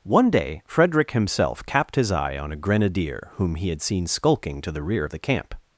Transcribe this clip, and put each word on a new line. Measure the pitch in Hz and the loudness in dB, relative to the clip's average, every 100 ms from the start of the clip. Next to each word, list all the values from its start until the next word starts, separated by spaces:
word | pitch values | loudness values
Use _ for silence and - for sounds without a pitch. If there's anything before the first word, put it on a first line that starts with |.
One | - 170 254 | 4 4 6
day | 143 69 78 | 2 0 -8
Frederick | _ - 180 156 147 | _ 2 4 4 2
himself | 120 101 - 78 - - | 2 2 2 0 -2 -2
capped | 143 - | -2 0
his | - 110 | 0 0
eye | 85 71 | 0 -2
on | 69 73 | -4 -8
a | |
grenadier | 76 82 107 104 90 80 62 - | -6 0 2 2 0 -2 -4 -12
whom | - 90 | -2 -2
he | 80 92 | 0 -4
had | 78 | -4
seen | - 95 85 | -2 -2 -2
skulking | - - 147 - 71 | 0 2 0 -2 -8
to | 87 | -8
the | 76 | -6
rear | 73 104 | -4 -2
of | 76 | -2
the | 80 | -6
camp. | - 120 - - _ | -2 -4 -4 -14 _